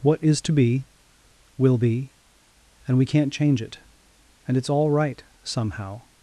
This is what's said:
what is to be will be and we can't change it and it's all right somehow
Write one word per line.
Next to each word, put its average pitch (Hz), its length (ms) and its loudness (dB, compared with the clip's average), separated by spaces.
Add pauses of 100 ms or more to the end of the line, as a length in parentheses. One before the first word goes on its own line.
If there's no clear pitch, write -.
what 147 220 0
is 156 180 2
to - 100 -4
be 131 340 2 (720)
will 127 180 4
be 120 340 -2 (760)
and 127 100 2
we 131 80 4
can't 147 300 0
change 143 280 0
it - 180 -14 (680)
and 127 80 -2
it's 131 140 -2
all 147 200 0
right 147 320 -2 (220)
somehow 107 600 -8 (200)